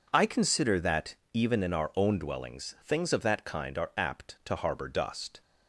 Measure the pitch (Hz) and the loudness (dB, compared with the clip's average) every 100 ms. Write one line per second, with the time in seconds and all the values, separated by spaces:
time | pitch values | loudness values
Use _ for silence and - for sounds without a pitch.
0 | _ 147 220 - 185 - 127 92 87 80 | _ 2 4 2 0 2 4 4 4 0
1 | - - _ 113 117 117 90 82 76 - | -2 -16 _ 0 2 2 2 0 0 2
2 | 101 101 76 65 62 62 - - - 151 | 2 2 -2 -6 -8 -10 -14 -14 -4 -2
3 | 175 135 110 107 - 80 67 69 85 - | 0 0 2 0 -2 -6 -4 -4 -4 -2
4 | 82 69 - - - 92 85 65 67 87 | -4 -4 -16 -18 -6 -2 -2 -2 -4 -2
5 | 62 - - - _ _ | -4 -6 -14 -16 _ _